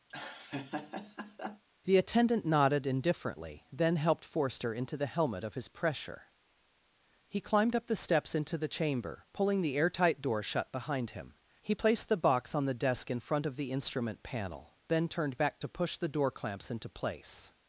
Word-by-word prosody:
The 190 +1 +7
attendant 230 +1 +4
nodded 145 -2 +5
indifferently, 130 - -2
then 165 +4 +3
helped 160 0 +2
Forster 130 -6 -2
into 125 +5 -4
the 145 -1 -1
helmet 155 -2 0
of 110 -4 -6
his - - -6
pressure. - - -4 1.0
He 200 - -3
climbed 215 +4 +3
up 235 0 -1
the 225 - +1
steps 165 -3 +1
into 155 +2 -1
the 155 -1 -3
chamber, 145 -8 -2
pulling 200 -1 +2
the 150 -6 0
airtight 170 0 +3
door 115 -6 0
shut - - -2
behind 130 -2 -3
him. 65 - -13 0.3
He 210 - 0
placed 220 +1 +2
the 215 -7 +1
box 125 +4 +4
on 145 -2 +1
the 135 - +1
desk 125 0 -1
in 125 -1 -1
front 150 +5 -1
of 135 - -6
the 140 -3 -4
instrument 125 -6 -3
panel, - - -8
then 165 0 +3
turned 150 -6 -3
back 145 -2 +1
to - - -5
push 175 -2 -2
the 170 - -3
door 140 -3 +2
clamps 100 -3 -7
into 115 -3 -6
place. - - -7
150 Hz, 175 wpm, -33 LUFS, 130-170 Hz, 1.0 s, The